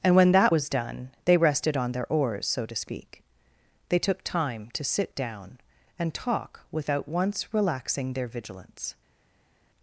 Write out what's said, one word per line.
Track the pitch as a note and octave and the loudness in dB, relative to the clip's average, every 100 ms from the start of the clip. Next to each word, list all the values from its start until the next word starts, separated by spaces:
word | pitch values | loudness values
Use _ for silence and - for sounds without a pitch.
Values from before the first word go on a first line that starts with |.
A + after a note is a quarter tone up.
And | F3+ | 6
when | F3+ F#3 | 6 8
that | F#3 A3 | 6 6
was | D#3+ C#3 | 2 0
done, | C3+ A#2 B2 B2+ _ | -4 -4 -8 -12 _
they | - F3 | 4 6
rested | D#3+ C#3 D#3 C#3 | 4 2 -2 -2
on | B2 | -2
their | B2 - | -4 -2
oars, | D#3 B2+ G#2 - | 0 0 -2 -4
so | - A2 | -4 -4
to | A2 | -8
speak; | - G2 - - _ _ _ _ _ _ _ | -8 -10 -10 -20 _ _ _ _ _ _ _
they | F3 | 0
took | - - | 2 -2
time | - F3 C#3+ A2+ A2 | -2 -2 -2 -4 -8
to | - | -8
sit | C#3+ - F#3+ - | -4 -2 -2 -4
down | B2 G#2+ F#2 B2 _ _ _ - | -6 -6 -14 -18 _ _ _ -4
and | E3+ | -4
talk | - - G3 - - _ | -2 -2 -2 -4 -18 _
without | D#3+ D3 C#3+ - | -4 -2 -2 -2
once | E3+ G3 G3+ - | 0 0 -2 -4
relaxing | G#3+ G3 C3 - - C3 | 0 0 -2 -4 -4 -4
their | B2+ B2 | -4 -4
vigilance. | A#2+ - F#2+ F2 - - - _ _ _ _ _ _ _ _ | -6 -8 -12 -14 -12 -12 -12 _ _ _ _ _ _ _ _